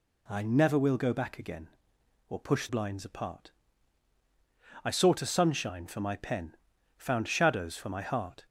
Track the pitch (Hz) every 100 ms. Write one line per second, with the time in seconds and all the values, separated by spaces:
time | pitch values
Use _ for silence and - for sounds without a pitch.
0 | _ _ - 101 107 123 156 147 139 127
1 | 127 117 104 - 104 80 78 _ _ _
2 | _ _ _ 92 - 135 - 117 104 98
3 | 98 - 98 85 - _ _ _ _ _
4 | _ _ _ _ _ _ - - 120 -
5 | 185 - 127 - 170 139 110 90 87 -
6 | 101 101 - 110 85 - _ _ _ _
7 | - 120 104 - 165 113 85 - 107 95
8 | - 127 90 - _